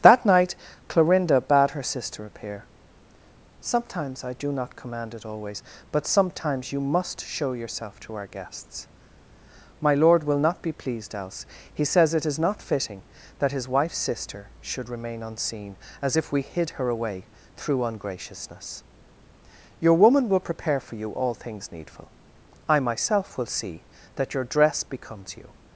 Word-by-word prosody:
That 245 Hz, +1 st, +11 dB
night 180 Hz, -3 st, +6 dB, 0.3 s
Clorinda 170 Hz, -4 st, +5 dB
bade 140 Hz, +1 st, +5 dB
her 145 Hz, -3 st, -6 dB
sister 125 Hz, -5 st, -4 dB
appear. 105 Hz, -1 st, -11 dB, 0.9 s
"Sometimes 165 Hz, -, -3 dB
I 125 Hz, -, -5 dB
do 145 Hz, +3 st, -4 dB
not 130 Hz, -3 st, -5 dB
command 120 Hz, -2 st, -8 dB
it 115 Hz, -2 st, -12 dB
always 105 Hz, -1 st, -8 dB, 0.3 s
but 150 Hz, 0 st, 0 dB
sometimes 155 Hz, -9 st, +1 dB
you 140 Hz, 0 st, -2 dB
must 170 Hz, +6 st, -1 dB
show 140 Hz, -4 st, -3 dB
yourself 115 Hz, -3 st, -7 dB
to 110 Hz, -, -11 dB
our 100 Hz, -1 st, -6 dB
guests. -, -, -11 dB, 0.9 s
My 150 Hz, -1 st, +4 dB
lord 160 Hz, +3 st, +7 dB
will 145 Hz, -1 st, +1 dB
not 160 Hz, +4 st, +1 dB
be 165 Hz, -, -1 dB
pleased 115 Hz, -8 st, -7 dB
else. 95 Hz, -2 st, -8 dB, 0.3 s
He 150 Hz, -, -1 dB
says 165 Hz, +1 st, +5 dB
it 160 Hz, -, +1 dB
is 150 Hz, -1 st, -1 dB
not 190 Hz, +6 st, 0 dB
fitting 105 Hz, -8 st, -2 dB, 0.3 s
that 140 Hz, -1 st, +1 dB
his 135 Hz, -3 st, -4 dB
wife's 140 Hz, +6 st, +1 dB
sister 100 Hz, -3 st, -4 dB
should 125 Hz, -2 st, -6 dB
remain 115 Hz, -1 st, -7 dB
unseen 110 Hz, -3 st, -5 dB, 0.2 s
as 140 Hz, +2 st, +1 dB
if 160 Hz, -, 0 dB
we 140 Hz, -1 st, +2 dB
hid 170 Hz, +4 st, -2 dB
her 130 Hz, -2 st, -2 dB
away 115 Hz, -5 st, -4 dB, 0.3 s
through 135 Hz, -4 st, -1 dB
ungraciousness. 100 Hz, -5 st, -7 dB, 1.0 s
Your 165 Hz, 0 st, +7 dB
woman 230 Hz, +8 st, +7 dB
will 190 Hz, -1 st, +5 dB
prepare 165 Hz, -5 st, -1 dB
for 120 Hz, -, -13 dB
you 110 Hz, -1 st, -6 dB
all 125 Hz, 0 st, -1 dB
things 105 Hz, -4 st, -10 dB
needful. 80 Hz, -3 st, -15 dB, 0.6 s
I 155 Hz, -1 st, +6 dB
myself 145 Hz, -, 0 dB
will 125 Hz, -2 st, -2 dB
see 90 Hz, -7 st, -4 dB, 0.3 s
that 135 Hz, -, -2 dB
your 130 Hz, -2 st, -1 dB
dress 150 Hz, +3 st, +4 dB
becomes 110 Hz, -7 st, -11 dB
you. -, -, -19 dB
135 Hz, 160 wpm, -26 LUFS, 115-155 Hz, 1.0 s, That